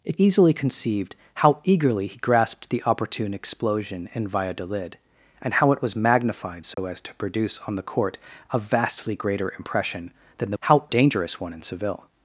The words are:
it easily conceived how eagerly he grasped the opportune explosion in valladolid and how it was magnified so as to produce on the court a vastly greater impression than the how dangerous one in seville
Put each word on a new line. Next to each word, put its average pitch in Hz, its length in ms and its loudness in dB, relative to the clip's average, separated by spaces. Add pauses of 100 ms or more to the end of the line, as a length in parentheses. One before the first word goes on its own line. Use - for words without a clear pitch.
it - 180 -4
easily 190 300 8
conceived 113 600 -2 (200)
how 147 300 4
eagerly 135 440 2
he - 100 -14
grasped - 520 2
the 120 120 -2
opportune 110 500 -2
explosion 101 800 -4
in 110 160 -4
valladolid 95 680 -4 (440)
and 123 140 -4
how 143 180 4
it 139 80 0
was 117 160 -2
magnified 110 720 0
so 95 220 -8
as 90 160 -8
to - 120 -12
produce 104 540 -4
on 104 80 -4
the 95 60 -4
court - 360 -2 (340)
a 127 60 0
vastly 113 560 -2
greater 98 440 -4
impression 90 540 -6 (260)
than 107 120 -4
the 101 100 -4
how 147 260 4
dangerous 117 540 2
one 85 140 -10
in 80 80 -14
seville 95 440 -8 (180)